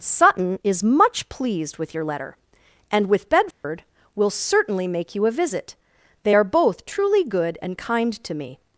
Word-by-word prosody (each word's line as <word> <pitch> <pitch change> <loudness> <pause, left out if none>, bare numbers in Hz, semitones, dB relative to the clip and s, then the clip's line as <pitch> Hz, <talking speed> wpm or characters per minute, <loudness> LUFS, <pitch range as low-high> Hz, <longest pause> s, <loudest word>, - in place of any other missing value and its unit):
Sutton 190 - +4
is 195 -2 0
much 305 - +4
pleased 190 - -5
with 160 -1 -7
your 160 0 -4
letter; 145 -3 -7 0.5
and, 210 0 +2
with 205 -1 0
Bedford, 320 - 0 0.3
will 205 0 +2
certainly 205 - 0
make 170 -1 -5
you 210 +2 +1
a 230 - -2
visit. 350 -2 -3 0.5
They 210 -2 +4
are 210 +1 +6
both 330 - +1
truly 400 -1 +1
good 170 -6 -2
and 185 0 -7
kind 235 +2 -1
to 170 - -7
me. 140 -3 -11
205 Hz, 170 wpm, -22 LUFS, 170-260 Hz, 0.5 s, are